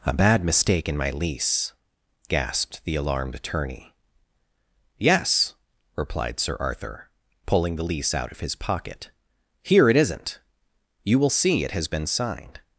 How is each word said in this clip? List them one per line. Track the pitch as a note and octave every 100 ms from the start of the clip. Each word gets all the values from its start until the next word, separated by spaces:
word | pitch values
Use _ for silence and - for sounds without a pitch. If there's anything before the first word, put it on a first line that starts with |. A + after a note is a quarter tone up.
"A | -
bad | C2 G2+ A2
mistake | E2+ - - F2 D#2
in | D2
my | C#2
lease!" | D2 E2+ C2+ - - - _ _ _ _ _ _
gasped | D#2 A#1+ - - -
the | -
alarmed | D2+ C#2+ C2+ C2
Attorney. | - - D#2+ C#2+ B1 - _ _ _ _ _ _ _ _ _ _ _
"Yes," | A#2 F#3 - - - _ _ _ _ -
replied | D2 - A#1 A#1+
Sir | - B1
Arthur, | C2+ - - - - _ _ _ -
pulling | G2 E2+ D#2+
the |
lease | E2 D#2 C2+
out | D2 B1
of | -
his | D#2 -
pocket. | - F2+ - - - _ _ _ _ _
"Here | - F#3+ B2
it | B2
isn't. | C3 D#2 - - _ _ _ _ _ _
You | G2+ B2+
will | C#3
see | - F#3 C#3
it | C#2
has | G2 D#2+
been | D#2 D#2
signed." | - A#2+ C#2 - - _